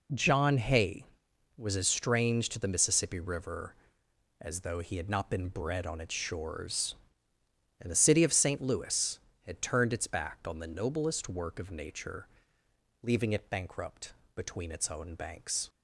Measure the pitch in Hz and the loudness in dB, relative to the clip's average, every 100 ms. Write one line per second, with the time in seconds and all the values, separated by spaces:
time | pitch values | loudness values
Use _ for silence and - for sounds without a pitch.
0 | _ 139 - 139 143 139 113 131 95 - | _ 0 4 4 6 4 6 6 6 -2
1 | - _ _ _ _ - 107 98 92 - | -16 _ _ _ _ -8 -2 0 0 0
2 | 127 120 117 117 110 113 98 90 - - | 2 4 4 2 0 -2 -2 2 4 2
3 | 98 92 85 87 85 85 - - _ _ | 0 -4 -4 -6 -6 -8 -8 -14 _ _
4 | _ _ _ _ - 87 90 85 85 92 | _ _ _ _ -8 -6 -4 -6 -4 -6
5 | 98 101 - 98 90 92 80 92 87 82 | -2 -2 0 -2 -2 -4 -4 -4 -4 -8
6 | 82 - - 82 80 82 90 - - - | -6 -6 -4 -4 -6 -8 -6 -4 -4 -6
7 | _ _ _ _ _ _ _ _ 90 82 | _ _ _ _ _ _ _ _ 0 6
8 | - 156 160 - 147 139 131 104 64 - | 8 8 6 6 4 2 0 0 0 -2
9 | - - _ _ - 87 - 127 120 113 | -2 -4 _ _ -14 -8 0 2 4 2
10 | - 85 73 - - 82 82 80 117 156 | -2 -2 -4 -8 -8 -8 -8 -4 -2 0
11 | 151 156 - 90 82 - 92 80 76 - | -2 -2 -4 -4 -4 -6 -8 -8 -8 -8
12 | - 85 - _ _ _ _ _ _ _ | -10 -10 -14 _ _ _ _ _ _ _
13 | 113 117 113 107 - 98 92 - 85 - | 0 2 4 0 -2 -6 -4 -8 -8 -10
14 | - - _ - - - 85 78 - 78 | -16 -16 _ -10 -8 -6 -6 -6 -6 -6
15 | 85 82 80 82 - - - _ | -8 -8 -10 -10 -6 -6 -6 _